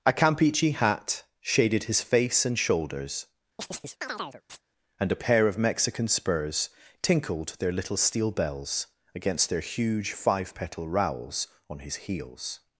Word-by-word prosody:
A 130 - +6
Campeachy 155 +1 +4
hat 105 -7 0 0.2
shaded 110 -2 +3
his 110 0 +3
face 125 0 +4
and 125 -2 -1
shoulders, 70 -7 -1 1.7
and - - 0
a - - -1
pair 115 -2 +5
of 105 - -2
Mexican 115 0 +1
spurs 80 -7 +1 0.3
tinkled 90 - 0
their 90 -2 0
little 95 +2 -4
steel 110 +2 +3
bells 70 -7 -2 0.3
against - - +2
their - - -1
huge 110 -3 -2
five 95 -3 -1
petal 85 -3 -8
rowels 85 -10 -1 0.2
on 75 -1 -11
his 75 0 -8
heels. 60 0 -7
105 Hz, 130 wpm, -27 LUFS, 80-115 Hz, 1.7 s, A